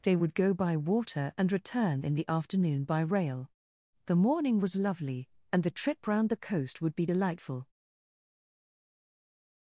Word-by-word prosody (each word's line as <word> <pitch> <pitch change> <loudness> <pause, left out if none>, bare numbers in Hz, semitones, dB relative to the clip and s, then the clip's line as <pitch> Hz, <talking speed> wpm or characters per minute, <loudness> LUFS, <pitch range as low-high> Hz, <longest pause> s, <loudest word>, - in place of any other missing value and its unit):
They 190 -2 +4
would 170 -2 +1
go 195 +3 +3
by 175 -3 0
water 160 -4 -1
and 195 0 +2
return 195 - 0
in 145 +1 0
the 160 - -2
afternoon 160 -3 0
by 160 +2 0
rail. 160 -7 -1 0.6
The 175 - +2
morning 250 - +4
was 195 -1 +1
lovely, 150 -10 -3 0.2
and 180 -1 +4
the 175 - 0
trip 290 - -2
round 215 +1 +2
the 230 - 0
coast 150 -14 -4
would 160 -1 -1
be 170 0 -1
delightful. 170 -7 -2
175 Hz, 155 wpm, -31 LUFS, 155-200 Hz, 0.6 s, They